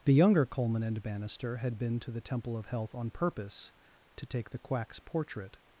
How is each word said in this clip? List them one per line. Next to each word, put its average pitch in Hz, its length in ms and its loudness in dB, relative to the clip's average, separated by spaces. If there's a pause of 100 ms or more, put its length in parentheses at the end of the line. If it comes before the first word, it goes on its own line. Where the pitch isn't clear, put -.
The 139 80 8
younger 165 340 8
Colman 113 340 0
and 110 220 -2
Bannister 107 540 -6
had 117 200 -4
been 117 220 -2
to - 100 -8
the 117 120 -6
Temple 120 360 -4
of 110 80 -6
Health 110 300 -6
on 117 160 -4
purpose - 600 -4 (440)
to - 100 -10
take 123 240 -6
the - 80 -8
quack's - 420 -4
portrait. - 580 -6 (220)